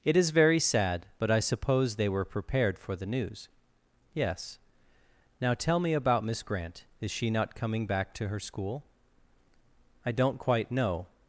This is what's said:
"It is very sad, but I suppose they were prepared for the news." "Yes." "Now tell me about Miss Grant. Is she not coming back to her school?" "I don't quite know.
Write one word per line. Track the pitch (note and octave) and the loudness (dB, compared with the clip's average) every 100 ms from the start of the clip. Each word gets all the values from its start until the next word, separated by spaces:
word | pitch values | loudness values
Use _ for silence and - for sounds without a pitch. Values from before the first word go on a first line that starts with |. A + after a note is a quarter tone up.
"It | D#3 E3 | 4 4
is | E3+ | 4
very | D#3 D#3+ E3 | 6 6 6
sad, | - A#2 F#2+ F2 - - | 2 2 2 -2 -6 -4
but | G#2+ | 2
I | A2 | 2
suppose | - A#2+ - C3 C3 | 2 -2 0 2 0
they | G#2+ G#2 | 0 0
were | G2 | 0
prepared | F#2 G#2+ - C3+ A2 F#2 | -2 -6 -2 0 0 0
for | - | -8
the | F#2 | -6
news." | F#2+ B2+ G2 G#2+ - _ _ _ _ _ _ | -4 -4 -4 -8 -20 _ _ _ _ _ _
"Yes." | D#3+ G#2+ - - - _ _ _ _ _ _ _ _ | -4 -4 -4 -10 -16 _ _ _ _ _ _ _ _
"Now | B2+ | -2
tell | A#2+ - F3 | 0 0 0
me | E3+ | 0
about | D3+ B2+ A#2 | 0 2 2
Miss | A2 A2+ | 0 -6
Grant. | - G2+ E2+ - - _ | -4 -6 -6 -12 -20 _
Is | G#2+ | -8
she | - A#2 | -4 -2
not | A2 G#2+ | 0 -2
coming | - A2+ A2 | -4 -4 -4
back | G#2+ G2 F#2+ | -2 -2 -4
to | - G#2 | -6 -6
her | G#2 | -6
school?" | - - G2 C3+ - _ _ _ _ _ _ _ _ _ _ _ | -8 -8 -6 -8 -12 _ _ _ _ _ _ _ _ _ _ _
"I | B2 | -4
don't | A#2 C3 B2+ | 0 0 0
quite | - A#2 - | 0 0 0
know. | B2+ A2+ E2+ F2+ _ | -2 0 -2 -6 _